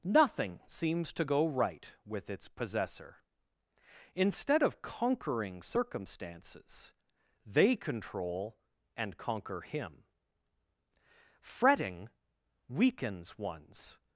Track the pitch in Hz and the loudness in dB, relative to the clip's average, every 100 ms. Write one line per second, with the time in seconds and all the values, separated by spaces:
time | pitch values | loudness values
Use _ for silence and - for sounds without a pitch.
0 | 175 269 277 - 101 87 - - 165 170 | 6 6 6 2 -4 -4 -14 -2 0 0
1 | 165 - 143 143 160 131 107 82 - - | -2 -2 2 4 2 2 2 0 -18 -20
2 | 104 104 - 98 - - 110 107 92 - | -6 -6 -4 -8 -8 -6 -2 0 -2 -4
3 | 76 - _ _ _ _ _ _ - - | -14 -20 _ _ _ _ _ _ -20 -20
4 | - - 196 - - 302 247 - - - | -12 2 2 2 2 4 4 0 -12 -2
5 | 247 254 - 120 101 90 - 233 240 - | 0 0 0 -2 -2 -6 -2 -2 -2 -6
6 | 95 - 87 85 - - - - - _ | -8 -8 -10 -10 -14 -16 -16 -16 -16 _
7 | _ _ _ _ 110 104 208 254 - 120 | _ _ _ _ 0 4 4 4 -2 -4
8 | - 101 90 90 107 - _ _ _ - | -4 -4 -2 -2 -6 -10 _ _ _ -6
9 | 107 - - 110 - 90 - 151 95 73 | -6 -4 -4 -4 -4 -8 -6 -6 -6 -12
10 | _ _ _ _ _ _ _ _ _ _ | _ _ _ _ _ _ _ _ _ _
11 | _ - - _ - - 254 269 107 87 | _ -20 -20 _ -20 4 6 6 2 -6
12 | 104 _ _ _ _ _ - 131 247 - | -12 _ _ _ _ _ -6 4 4 4
13 | 120 92 85 - 101 113 - - - - | -4 -4 -10 -8 -8 -8 -14 -14 -14 -16
14 | _ | _